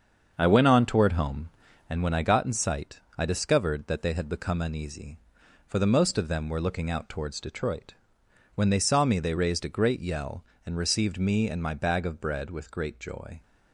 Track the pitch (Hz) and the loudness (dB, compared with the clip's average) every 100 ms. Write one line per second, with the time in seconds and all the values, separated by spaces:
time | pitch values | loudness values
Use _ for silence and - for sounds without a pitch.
0 | _ _ _ - 85 110 139 123 120 113 | _ _ _ 2 6 8 8 6 6 4
1 | 101 85 71 69 82 _ - - _ 85 | 4 4 0 -4 -10 _ -20 -20 _ -2
2 | 87 82 82 113 - 113 - 73 - - | 0 2 4 2 2 -2 -2 -4 -6 -16
3 | _ - 80 90 - 151 87 73 - 78 | _ -4 -2 -2 2 2 2 -4 -4 -4
4 | 85 82 76 85 - 87 82 78 76 76 | -2 -2 -4 -6 -4 -2 -2 -4 -8 -10
5 | 73 80 _ _ - _ _ 101 101 131 | -14 -16 _ _ -20 _ _ 0 4 4
6 | 180 - 80 80 78 80 87 87 82 80 | 2 0 -2 -2 -2 -2 -2 -2 -4 -4
7 | - 80 76 - - - 127 80 - _ | -6 -8 -8 -8 -12 -6 -4 -4 -10 _
8 | _ _ _ _ _ - 101 98 - 143 | _ _ _ _ _ 0 2 2 2 2
9 | 143 95 82 82 87 87 78 - 113 127 | 2 2 0 0 0 0 -4 0 0 0
10 | 87 78 67 - _ _ - 85 87 - | -4 -6 -6 -10 _ _ -8 -4 -2 0
11 | 104 87 95 104 110 87 80 76 87 87 | -2 0 0 2 0 -2 -4 -2 -2 0
12 | 87 78 78 73 69 82 - - 76 - | -2 -6 -6 -4 -6 -10 -10 -8 -8 -8
13 | - - - 78 _ _ _ | -12 -12 -14 -16 _ _ _